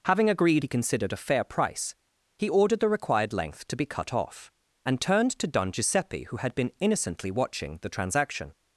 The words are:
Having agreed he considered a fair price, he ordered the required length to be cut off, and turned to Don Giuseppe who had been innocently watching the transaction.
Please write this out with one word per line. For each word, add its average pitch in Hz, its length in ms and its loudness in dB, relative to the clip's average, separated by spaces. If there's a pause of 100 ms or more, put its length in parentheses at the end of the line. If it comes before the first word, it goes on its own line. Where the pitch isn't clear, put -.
Having 208 260 4
agreed 165 340 4
he 147 100 0
considered 117 440 0
a 104 120 -8
fair 127 180 2
price, - 540 -4 (420)
he 208 100 0
ordered 202 300 4
the 220 100 2
required 110 440 0
length 82 360 -4
to - 80 -4
be 139 100 -2
cut - 280 -6
off, - 380 -4 (340)
and 127 140 0
turned 226 320 2
to - 160 -4
Don 95 240 0
Giuseppe 117 520 -2
who - 120 -8
had 127 180 -4
been 123 160 0 (100)
innocently 107 520 0
watching 82 500 -4
the 101 60 -8
transaction. 92 640 -4 (240)